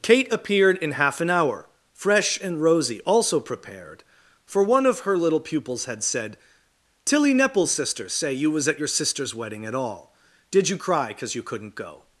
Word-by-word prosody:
Kate 245 +2 +4
appeared 200 -3 +3
in 160 -5 -4
half 140 +2 +1
an 170 - 0
hour, 175 -2 0 0.2
fresh 205 0 +2
and 175 -5 -6
rosy, 160 -9 +2
also 230 0 +3
prepared; - - -13 0.4
for 200 0 +1
one 260 +6 +3
of 255 -2 +2
her 195 -1 0
little 165 -2 +1
pupils 125 -7 -5
had 115 -5 -8
said: - - -2 0.7
"Tilly 290 -1 +4
Nepple's 260 - +3
sister - - -2
say - - -1
you 145 +4 0
was 155 -1 -1
at 155 -1 0
your 150 - -4
sister's 140 -5 -1
wedding 110 -1 -10
at 110 - -8
all. 130 -2 -7 0.3
Did 195 -1 +3
you 195 - -2
cry 150 - -2
'cause - - -7
you 120 - -7
couldn't 105 -2 -11
go?" - - -14
165 Hz, 185 wpm, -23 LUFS, 135-200 Hz, 0.7 s, Kate